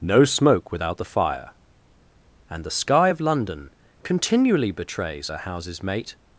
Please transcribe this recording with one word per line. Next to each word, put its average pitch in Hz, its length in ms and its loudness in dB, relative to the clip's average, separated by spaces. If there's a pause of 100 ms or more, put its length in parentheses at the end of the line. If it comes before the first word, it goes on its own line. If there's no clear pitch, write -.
'No 101 240 6
smoke 139 460 2
without 85 280 -4
the 92 80 -6
fire'; 71 460 -2 (960)
and 82 140 -10
the 78 80 -8
sky 165 380 2
of 170 120 0
London 107 520 -2 (320)
continually 185 680 2
betrays 82 580 -6
her 76 100 -6
houses 87 460 -8
mate. 98 340 -6 (220)